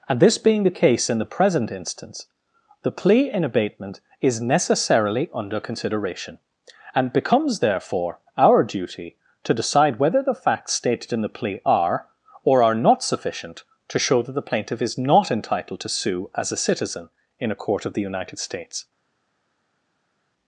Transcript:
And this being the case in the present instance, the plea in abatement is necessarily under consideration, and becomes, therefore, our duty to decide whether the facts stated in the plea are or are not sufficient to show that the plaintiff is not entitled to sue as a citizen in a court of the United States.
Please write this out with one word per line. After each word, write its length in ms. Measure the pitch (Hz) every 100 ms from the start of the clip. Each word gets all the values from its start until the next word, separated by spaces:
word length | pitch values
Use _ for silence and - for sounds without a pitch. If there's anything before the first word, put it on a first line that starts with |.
| -
And 100 | 127
this 180 | 180 -
being 260 | 220 214
the 80 | 190
case 380 | 180 165 113 -
in 100 | 113
the 60 |
present 460 | 107 - 196 165 107
instance, 560 | 95 90 - 92 - - _ _ _ _ _
the 80 | 170
plea 380 | - 180 233 277
in 140 | 208
abatement 580 | 147 117 104 _ 98 98 _ _
is 200 | 139 113
necessarily 880 | 120 143 - 226 - 131 104 113 151
under 260 | 123 101 107
consideration, 800 | - 113 107 107 101 87 - 82 _ _ - _ -
and 180 | - 127
becomes, 460 | 139 - 269 311 214
therefore, 600 | 113 92 - 98 87 - _ -
our 260 | 151 233
duty 540 | 120 101 87 - 85 _ _ _
to 100 | -
decide 460 | 120 - 143 151 117
whether 220 | 139 262
the 120 | 269
facts 400 | 233 143 113 -
stated 380 | - 135 117 -
in 100 | 113
the 80 | 107
plea 320 | - 113 98
are 420 | - 107 85 120 - _ _ -
or 200 | - 131
are 120 | 113
not 280 | 113 151 254
sufficient 600 | - 123 92 - 85 82 _ _ _
to 100 | 127
show 240 | - 127
that 100 | 117
the 80 | 135
plaintiff 400 | - 117 101 117
is 160 | 117 -
not 340 | 127 180 190
entitled 500 | 113 - 95 - 95
to 100 | 110
sue 400 | - 107 92 95
as 160 | - 104
a 60 | 110
citizen 520 | - 180 104 90 85 _ _ _
in 120 | 117
a 40 |
court 300 | 101 - 98
of 80 | 104
the 80 | 98
United 380 | 98 95 90 -
States. 460 | - 92 85 - - _ _ _ _ _ _ _ _ _ _ _ _ _ _ _